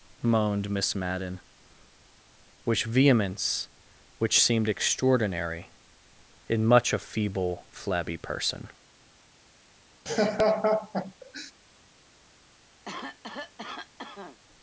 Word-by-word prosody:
moaned 105 -3 +1
Miss 100 -1 0
Madden, 95 -1 -5 1.2
which 115 -1 +1
vehemence 115 -5 +2 0.5
which - - +5
seemed 115 -2 +5
extraordinary 100 -8 0 0.8
in 110 -1 +1
much 120 +1 +6
a - - +1
feeble, 95 -4 -4
flabby 85 -3 -4
person. - - -4
100 Hz, 55 wpm, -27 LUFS, 90-115 Hz, 1.2 s, much